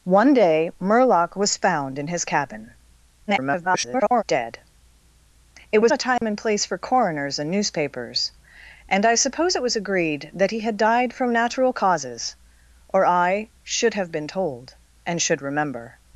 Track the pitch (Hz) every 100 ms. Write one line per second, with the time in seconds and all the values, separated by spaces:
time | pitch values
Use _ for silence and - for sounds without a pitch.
0 | 185 190 254 262 185 156 160 - 185 226
1 | 254 180 170 190 202 - 202 160 135 131
2 | 147 170 - 160 139 110 110 - _ _
3 | _ _ - 202 135 143 170 180 120 254
4 | 214 240 190 151 117 - _ _ _ _
5 | _ _ _ _ _ - - 214 226 277
6 | 247 240 226 208 226 208 - 190 - 254
7 | 208 151 143 135 147 196 202 175 143 127
8 | 117 120 - - _ - - - - 190
9 | 226 233 277 277 349 370 247 226 196 190
10 | 165 147 156 175 190 220 220 208 220 240
11 | 247 - 247 233 233 - 254 247 190 170
12 | 131 117 - - _ _ _ - - 190
13 | 165 175 175 202 220 _ - - 233 208
14 | 175 160 151 190 175 120 131 - _ _
15 | - 170 - 160 139 147 151 120 117 -
16 | _